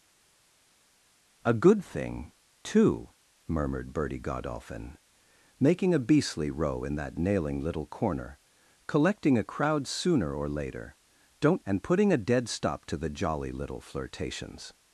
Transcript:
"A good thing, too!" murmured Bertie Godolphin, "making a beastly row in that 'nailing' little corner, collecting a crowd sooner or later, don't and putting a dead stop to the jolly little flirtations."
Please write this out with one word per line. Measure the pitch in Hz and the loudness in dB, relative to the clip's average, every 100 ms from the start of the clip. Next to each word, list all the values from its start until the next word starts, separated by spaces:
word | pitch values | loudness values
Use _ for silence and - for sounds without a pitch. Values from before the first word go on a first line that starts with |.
| _ _ _ _ _ _ _ _ _ _ _ _ _ _ | _ _ _ _ _ _ _ _ _ _ _ _ _ _
"A | 120 | 0
good | 113 170 214 | 6 6 6
thing, | - 80 62 58 73 _ _ _ | 0 -6 -6 -6 -10 _ _ _
too!" | - 214 202 62 - _ _ _ - | 2 4 6 2 -8 _ _ _ -4
murmured | 80 71 67 64 | -2 0 -4 -4
Bertie | 69 69 64 | -4 -4 -6
Godolphin, | 67 64 65 58 - 60 62 71 _ _ _ _ _ _ | -6 -6 -8 -10 -12 -12 -12 -16 _ _ _ _ _ _
"making | 131 175 185 | 2 4 2
a | 165 113 | 2 4
beastly | 151 - - 76 | 4 4 -4 -4
row | 69 78 65 | 0 -2 -2
in | 65 73 | -4 -4
that | 69 - | -4 -2
'nailing' | 90 101 73 71 | 2 2 0 -2
little | 73 78 76 | -2 -4 -8
corner, | - 110 71 62 - _ _ _ _ - | -2 -2 -2 -6 -16 _ _ _ _ -2
collecting | 151 160 208 156 120 | 2 2 2 2 2
a | 92 | 2
crowd | - 151 156 131 | -2 0 0 -2
sooner | - 180 156 78 71 | -2 2 2 0 -2
or | 73 | -4
later, | 73 67 62 57 - _ _ _ _ | -4 -6 -8 -14 -18 _ _ _ _
don't | 147 180 | 2 2
and | - 98 | 0 -4
putting | - 180 208 | 0 2 4
a | 151 | 2
dead | 98 123 117 | 2 0 0
stop | - 95 71 - | -4 -4 -4 -6
to | 76 | -4
the | 78 | -4
jolly | 73 90 78 67 | -2 -2 -2 -4
little | 65 67 62 | -6 -6 -8
flirtations." | - 69 65 - 65 - 55 - - _ _ | -8 -8 -8 -6 -8 -8 -12 -14 -18 _ _